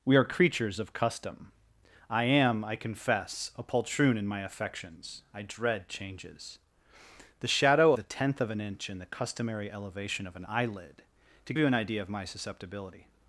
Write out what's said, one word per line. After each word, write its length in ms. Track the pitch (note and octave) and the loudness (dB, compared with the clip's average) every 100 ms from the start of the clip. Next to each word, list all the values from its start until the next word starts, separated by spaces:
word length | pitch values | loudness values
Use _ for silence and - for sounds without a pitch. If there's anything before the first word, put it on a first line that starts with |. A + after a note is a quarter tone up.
We 120 | - | 8
are 80 | C3+ | 6
creatures 560 | A#2+ - F3+ - A2 F#2+ | 6 4 4 4 -2 -2
of 140 | G#2+ | -8
custom. 580 | - A#2 - F#2+ - - _ _ _ _ - - | 0 0 0 -12 -14 -20 _ _ _ _ -20 -4
I 140 | A2 | 0
am, 420 | A#2+ C#3+ B2+ A2 | 4 6 6 2
I 100 | G#2+ | -4
confess, 760 | A2 A#2 G#2 - G#2+ F2+ - - | -6 -8 -4 0 0 0 -10 -10
a 80 | - | -10
poltroon 540 | - B2 A2+ - C#3+ A2 | -2 -2 0 2 4 4
in 80 | |
my 160 | G2+ G2+ | -2 -6
affections; 800 | G2 - G2+ - F2+ E2 - - _ | -8 -6 -6 -6 -14 -16 -16 -18 _
I 120 | G#2 | -16
dread 460 | G2+ G#2+ A#2 G#2+ F2 | -14 -2 -2 -2 -6
changes. 680 | - G2 F2+ F2 D#2+ - - _ _ _ - - - - _ | -12 -10 -12 -16 -16 -18 -20 _ _ _ -20 -20 -20 -20 _
The 60 | A#2+ | -2
shadow 460 | - C#3+ D3 D#3+ B2 | 4 6 8 8 6
the 80 | |
tenth 360 | - - C3+ C#3 | -2 -2 0 0
of 100 | A2+ | -2
an 100 | G#2+ | -2
inch 280 | G#2 F#2+ - | -4 -6 -8
in 100 | F#2+ | -10
the 140 | F2+ | -10
customary 560 | - A#2+ - A#2 G#2+ G2+ | -6 -6 -4 -4 -4 -6
elevation 600 | G2+ G2+ F#2+ G2+ - F#2+ | -8 -8 -8 -6 -6 -8
of 80 | F2 | -10
an 100 | F2+ | -4
eyelid! 580 | A2+ A#2+ G2+ D#2+ - _ _ _ _ - | -2 -2 -4 -14 -20 _ _ _ _ -6
to 80 | C#3 | 2
you 100 | D3 | 4
an 60 | |
idea 280 | A#2+ G#2 G#2+ | 4 2 -4
of 60 | F#2+ | -4
my 160 | G#2 | -6
susceptibility. 880 | F#2 - - F#2+ F#2 G2+ F#2+ F#2+ _ _ | -8 -10 -10 -10 -10 -10 -10 -14 _ _